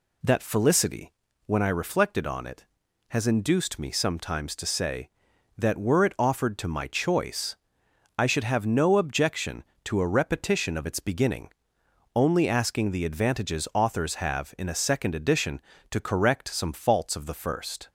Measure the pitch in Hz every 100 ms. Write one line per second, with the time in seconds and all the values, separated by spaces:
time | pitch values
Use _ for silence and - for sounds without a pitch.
0 | _ _ - 127 - 110 123 180 95 62
1 | - _ _ _ - 107 101 85 78 185
2 | 202 - 78 65 62 64 _ _ _ _
3 | _ 120 110 113 104 185 - - 71 -
4 | 104 85 - 80 73 - - - 85 64
5 | 62 _ _ _ _ - 110 95 104 160
6 | 196 - 123 - 123 101 90 76 67 -
7 | - 180 62 - - - _ _ _ _
8 | _ - 123 147 113 127 107 120 165 202
9 | 165 127 151 - - 58 - _ - 104
10 | 90 110 156 - - 202 - 80 76 -
11 | - 90 131 62 53 _ _ _ _ _
12 | _ 117 147 175 127 120 117 - 107 92
13 | 82 78 113 131 98 80 - 104 113 -
14 | 78 - 85 67 73 - 90 82 - 135
15 | 98 80 78 156 - 69 _ - _ 110
16 | - 95 110 135 - - 87 73 - 104
17 | - 82 76 76 - 62 - - -